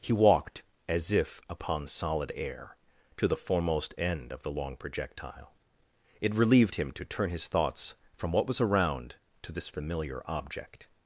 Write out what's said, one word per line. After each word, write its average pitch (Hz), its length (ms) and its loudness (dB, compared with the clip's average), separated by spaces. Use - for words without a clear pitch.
He - 120 -4
walked, 104 500 6
as 82 240 0
if 87 340 0
upon 78 400 -4
solid 76 480 -2
air, 64 400 -8
to 107 100 2
the 80 100 2
foremost 85 600 0
end 82 340 -4
of 71 100 -10
the 76 100 -4
long 69 240 -4
projectile. - 800 -10
It 107 160 -2
relieved 117 400 6
him 71 180 -2
to - 120 -10
turn 98 240 -2
his 85 180 -4
thoughts - 480 0
from 85 160 -4
what 101 160 2
was 123 120 0
around 85 560 0
to - 80 -12
this 82 180 -6
familiar 78 560 -4
object. - 600 -8